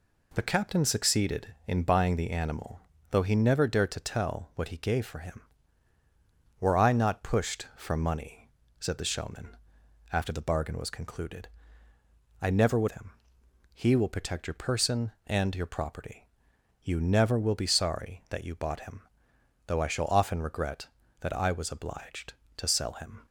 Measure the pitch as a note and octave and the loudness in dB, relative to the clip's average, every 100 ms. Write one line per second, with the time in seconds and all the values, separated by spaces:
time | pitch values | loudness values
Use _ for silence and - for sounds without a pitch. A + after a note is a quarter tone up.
0 | _ _ _ - - F#3 G3+ F3+ D3+ - | _ _ _ -6 0 -2 0 0 2 2
1 | - G#2+ G2 - - - - F2+ E2+ F#2 | 2 2 0 -2 -8 -14 -2 0 4 4
2 | F2+ E2+ E2+ E2+ D#2+ D#2 - - _ _ | 4 2 0 -2 -2 -4 -8 -16 _ _
3 | _ G2+ F#2 G#2+ A2+ C#3 C#3 A2 G2 - | _ 0 4 4 4 4 4 2 2 -2
4 | - A#2 F2+ - F#2 - E2+ F2+ - B2 | -4 -2 -2 -4 -10 -6 -6 -4 -2 0
5 | G#2+ E2 F2+ - _ _ _ _ _ _ | -2 -10 -14 -16 _ _ _ _ _ _
6 | _ _ _ _ _ _ F#2+ F2+ A2+ A#2+ | _ _ _ _ _ _ 4 6 6 6
7 | A2 - - A2+ E2+ - - - - D#2+ | 2 0 0 0 0 -8 -12 -16 -2 0
8 | D#2+ D#2 - - _ _ _ _ - E2 | 2 0 -6 -18 _ _ _ _ -6 -4
9 | D#2 - - - - - - - - _ | -4 -4 -6 -12 -16 -20 -20 -20 -20 _
10 | - E2+ - E2 - D#2+ D#2 E2 E2 - | -4 -2 -2 -6 0 0 0 -6 -8 -10
11 | E2+ - E2 - - - - - - _ | -12 -8 -10 -10 -16 -20 -20 -20 -20 _
12 | _ _ _ _ F#2+ F#2+ A#2 A#2+ A2 - | _ _ _ _ 0 4 4 4 0 -4
13 | - - _ _ _ _ _ - A#2+ B2+ | -16 -20 _ _ _ _ _ 0 4 4
14 | G2+ - - F2 - - - B2 - A#2+ | 2 -2 -4 -6 -6 -6 -4 0 0 0
15 | A#2 _ - G#2 G2 F#2 F2 - D2+ - | -2 _ -2 0 0 -2 -4 -4 -6 -8
16 | - - _ _ _ _ _ _ - E2+ | -14 -18 _ _ _ _ _ _ -2 0
17 | E2+ G2+ A2 A#2+ A2 G#2 F#2+ - F2 - | 4 6 6 4 2 0 0 0 0 -2
18 | - G2 _ - E2 E2 D#2+ - - F#2+ | -8 -14 _ -8 -8 -6 -4 -6 -10 -16
19 | _ _ _ _ _ _ - E2+ D#2 - | _ _ _ _ _ _ -2 0 0 -2
20 | E2 G2 G2 E2+ D#2+ - D2 - - _ | 4 4 4 -2 -4 -4 -4 -6 -14 _
21 | _ _ F2+ - F#2 E2+ D#2 D#2 D#2 - | _ _ -6 0 0 0 -6 -6 -8 -10
22 | - - - - _ - - - A#1+ - | -12 -14 -14 -20 _ -8 -2 0 -2 -8
23 | - - - | -14 -16 -20